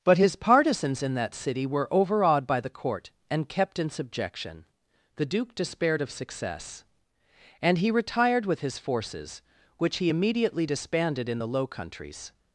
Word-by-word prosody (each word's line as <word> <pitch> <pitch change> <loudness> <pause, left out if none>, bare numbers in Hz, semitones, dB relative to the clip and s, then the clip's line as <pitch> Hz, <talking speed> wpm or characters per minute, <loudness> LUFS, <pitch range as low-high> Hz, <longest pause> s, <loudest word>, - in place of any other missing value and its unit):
But 180 -1 +8
his 195 -2 +5
partisans 235 - +4
in 135 -1 -1
that 120 -3 -3
city 135 -1 -3
were 140 0 -1
overawed 185 -7 +4
by 125 - +2
the - - -7
court, - - -6 0.2
and 150 -1 -1
kept 195 +4 -1
in 165 -2 -1
subjection: 80 - -7 0.5
the 150 - 0
duke 220 - -3
despaired 165 -4 -1
of 140 - -3
success; - - -9 0.8
and 175 +2 +4
he 210 +6 +2
retired 240 +1 +2
with 170 -4 -1
his 135 -5 -4
forces, 120 -6 -6 0.4
which 170 0 0
he 180 -3 +1
immediately 195 +1 +1
disbanded 150 -2 -2
in 120 -1 -3
the 115 -1 -4
Low 135 +2 -1
Countries. 75 - -12
160 Hz, 165 wpm, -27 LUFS, 135-195 Hz, 0.8 s, But